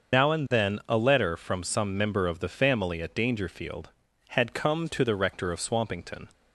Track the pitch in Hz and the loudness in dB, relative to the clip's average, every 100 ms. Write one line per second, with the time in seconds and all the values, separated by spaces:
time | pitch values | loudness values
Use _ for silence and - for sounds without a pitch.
0 | _ 127 143 160 139 117 101 101 - 117 | _ 4 4 2 2 2 2 -2 0 2
1 | 120 139 92 82 - 92 90 - 101 95 | 4 4 2 -2 -4 -4 -2 -2 -2 0
2 | 107 101 90 82 87 - 135 120 92 82 | 0 0 0 -2 -6 0 2 2 0 -4
3 | 82 - 117 110 90 - 80 - - _ | -4 -2 -2 -2 -4 -6 -10 -10 -12 _
4 | _ _ _ - 120 - 151 156 165 - | _ _ _ -2 0 0 0 0 -4 0
5 | 123 98 95 - 90 85 - 117 110 87 | 0 2 0 -2 -4 -4 -2 -2 -2 -6
6 | - - - _ _ | -10 -14 -14 _ _